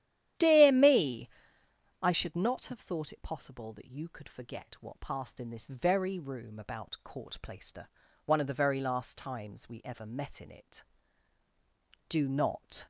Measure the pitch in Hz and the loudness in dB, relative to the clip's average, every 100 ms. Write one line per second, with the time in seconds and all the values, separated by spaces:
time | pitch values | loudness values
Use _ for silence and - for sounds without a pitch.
0 | _ _ _ _ 330 311 294 262 285 262 | _ _ _ _ 8 10 10 10 8 8
1 | 143 117 120 - _ _ _ _ _ _ | 2 -4 -10 -18 _ _ _ _ _ _
2 | 175 175 165 170 208 262 - 247 - 165 | 0 2 -2 0 0 -2 -8 -12 -6 -6
3 | 151 - - 151 - 127 113 110 - 131 | -6 -10 -10 -10 -10 -12 -12 -12 -14 -10
4 | 165 - - - 120 127 - - 110 - | -10 -12 -16 -14 -10 -12 -12 -16 -16 -14
5 | - 135 127 - 117 113 - 127 175 196 | -8 -6 -6 -8 -8 -8 -10 -2 2 2
6 | 190 190 139 127 113 107 104 117 101 - | 0 -6 -6 -8 -10 -12 -8 -10 -10 -14
7 | - 135 - - - 95 - - - _ | -12 -12 -10 -12 -10 -8 -8 -8 -14 _
8 | _ _ - 156 139 131 143 135 135 127 | _ _ 0 2 2 0 0 2 -2 -2
9 | - - 135 123 104 110 - 117 - - | -4 -6 -6 -8 -8 -12 -12 -12 -10 -10
10 | 107 127 143 - - - _ - - _ | -8 -8 -8 -10 -14 -18 _ -14 -14 _
11 | _ _ _ _ _ _ _ _ _ _ | _ _ _ _ _ _ _ _ _ _
12 | _ 160 139 139 131 - _ - | _ 0 2 2 0 -2 _ -10